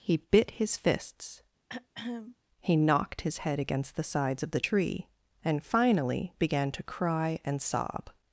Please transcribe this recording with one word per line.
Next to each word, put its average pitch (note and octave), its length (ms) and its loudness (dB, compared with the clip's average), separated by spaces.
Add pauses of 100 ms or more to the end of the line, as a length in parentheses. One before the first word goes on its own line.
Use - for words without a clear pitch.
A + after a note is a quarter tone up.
He E3+ 140 2 (140)
bit G#3 200 6
his - 260 -4
fists, - 640 -4 (1160)
he E3+ 160 4
knocked D#3 460 2
his D#3 160 -4
head C#3+ 200 -2
against C#3 380 -4
the D#3+ 60 -4
sides C3+ 400 -2
of D#3 80 -6
the B2+ 100 0
tree, - 480 0 (380)
and D3+ 180 0
finally F3+ 800 2
began C#3+ 340 0
to - 100 -10
cry D#3+ 640 -2
and C#3+ 160 -2
sob. - 500 -4 (220)